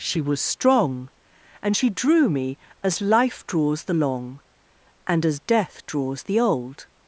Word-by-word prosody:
"She 170 - -1
was 145 -2 -1
strong, 145 - +2 0.5
and 205 0 +1
she 250 +3 +3
drew 280 - +3
me 135 -1 -3 0.2
as 190 -1 0
life 225 +5 +2
draws 155 -3 -1
the 180 - -3
long 135 -4 -2 0.6
And 165 -2 +1
as 150 -3 0
death 225 -2 -1
draws 135 -2 -4
the 205 +3 0
old. 135 - -1
160 Hz, 155 wpm, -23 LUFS, 135-215 Hz, 0.6 s, she